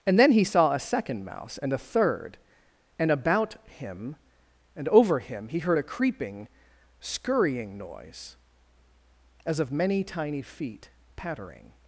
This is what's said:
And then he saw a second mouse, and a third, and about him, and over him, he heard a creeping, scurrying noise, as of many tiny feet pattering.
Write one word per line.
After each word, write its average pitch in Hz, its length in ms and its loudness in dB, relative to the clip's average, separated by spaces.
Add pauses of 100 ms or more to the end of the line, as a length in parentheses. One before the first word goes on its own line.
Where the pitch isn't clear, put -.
And 190 140 6
then 277 120 8
he 220 120 6
saw 165 300 4
a 139 60 -2
second 113 460 -4
mouse, 95 340 -14
and 139 120 -2
a 135 60 0
third, 123 600 0 (600)
and 160 140 2
about 170 440 0 (120)
him, 110 480 -12 (600)
and 143 140 -8
over 202 300 6
him, 110 300 -10
he 160 100 -4
heard 165 200 0
a 151 60 0
creeping, 113 640 -4 (540)
scurrying 131 760 -2
noise, 80 600 -16 (1080)
as 156 140 -2
of 131 120 -2
many 190 320 0
tiny 151 380 -6
feet - 500 -12 (240)
pattering. 90 580 -12 (160)